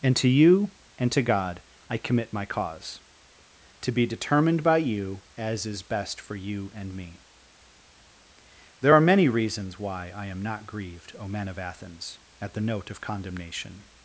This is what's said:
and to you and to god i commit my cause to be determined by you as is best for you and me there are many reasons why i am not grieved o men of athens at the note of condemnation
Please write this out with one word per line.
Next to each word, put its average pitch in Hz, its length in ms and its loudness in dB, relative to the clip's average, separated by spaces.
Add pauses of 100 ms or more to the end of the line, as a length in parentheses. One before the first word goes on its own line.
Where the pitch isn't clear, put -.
and 131 140 4
to 131 120 2
you 170 420 6 (280)
and 123 140 0
to 139 100 2
god 98 380 0 (300)
i 117 80 -4
commit 117 340 -2
my 101 140 -6
cause 82 540 -8 (800)
to 123 100 -2
be 120 140 4
determined 151 560 2
by 160 160 4
you 101 440 -2 (140)
as 110 300 -4
is 104 160 -8
best - 380 -6
for - 160 -12
you 98 400 -6
and 95 180 -10
me 90 280 -14 (1600)
there 139 140 8
are 156 80 10
many 175 280 6
reasons 107 500 -2
why 92 360 -8
i 101 120 -8
am 95 160 -8
not 107 240 -6
grieved 95 520 -12
o 104 80 -10
men 101 220 -4
of 92 100 -8
athens 90 600 -12 (240)
at 101 100 -10
the 110 80 -6
note 107 300 -4
of 104 100 -12
condemnation 92 840 -10 (200)